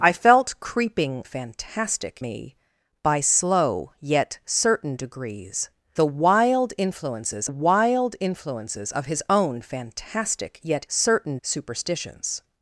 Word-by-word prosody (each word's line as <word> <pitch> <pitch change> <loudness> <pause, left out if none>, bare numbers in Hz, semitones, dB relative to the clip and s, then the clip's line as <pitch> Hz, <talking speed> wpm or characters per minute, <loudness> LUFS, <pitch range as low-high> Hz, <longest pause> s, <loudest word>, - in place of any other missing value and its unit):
I 170 +1 +8
felt 245 +8 +6
creeping 170 - -2
fantastic 130 - -5
me, 115 -5 -10 0.5
by 150 -1 +2
slow 180 +5 +3
yet 145 0 0
certain 220 - +2
degrees, 120 -7 -7 0.2
the 160 - +3
wild 215 - +4
influences 125 - -4
wild 215 - +2
influences 125 - -5
of 140 -1 -4
his 160 +1 -3
own 185 -12 +2
fantastic 130 - -5
yet 155 -3 -2
certain 225 - +2
superstitions. 150 +4 -4
155 Hz, 105 wpm, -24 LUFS, 130-205 Hz, 0.5 s, I